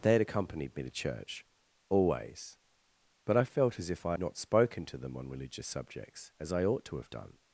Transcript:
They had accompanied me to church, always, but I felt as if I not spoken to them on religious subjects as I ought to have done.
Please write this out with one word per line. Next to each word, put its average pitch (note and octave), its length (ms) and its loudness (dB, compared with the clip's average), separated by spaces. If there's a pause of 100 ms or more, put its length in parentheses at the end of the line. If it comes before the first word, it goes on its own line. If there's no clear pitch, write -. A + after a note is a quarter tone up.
They A2 120 6
had A2+ 80 6
accompanied E2 540 -2
me C#2+ 60 -6
to B1+ 80 -6
church, - 560 -8 (420)
always, E2 680 2 (680)
but G#2+ 140 4
I B2 60 6
felt B2+ 340 2
as F2 140 -4
if F2 120 -4
I E2+ 140 0
not F2+ 200 -4
spoken G#2+ 480 4
to - 120 -12
them B1+ 200 -8
on C2 100 -8
religious C2 400 -10
subjects - 720 -10
as D#2 140 -6
I F2+ 120 2
ought G#2+ 220 2
to D2 120 -8
have - 120 -10
done. G1+ 300 -14 (140)